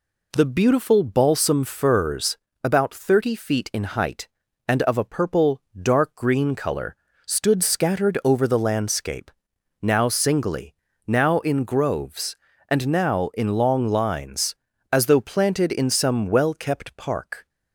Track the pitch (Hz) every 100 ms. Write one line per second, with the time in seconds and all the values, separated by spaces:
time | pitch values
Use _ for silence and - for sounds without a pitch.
0 | _ _ _ - 147 131 226 262 - 214
1 | 135 123 135 156 - 143 131 - 139 113
2 | 80 69 - - _ _ 123 143 135 -
3 | - 196 240 226 - 139 - 110 101 113
4 | 82 - - _ _ _ - 131 - 120
5 | 110 - 175 175 151 135 _ 95 90 127
6 | 151 - 120 127 143 131 82 69 58 -
7 | _ _ - - 202 208 - - 165 185
8 | 202 180 131 131 127 120 110 107 104 -
9 | - 67 - _ _ _ _ _ 104 107
10 | 120 - 139 151 107 71 - _ _ _
11 | - 120 147 170 156 139 123 127 147 82
12 | 67 - - - _ _ _ 143 127 165
13 | 175 98 92 - 107 104 123 131 117 107
14 | 110 80 67 67 - - _ _ _ 135
15 | 123 143 - - 196 185 170 - 131 -
16 | 135 123 98 113 156 156 - - - -
17 | - 90 - - _ _ _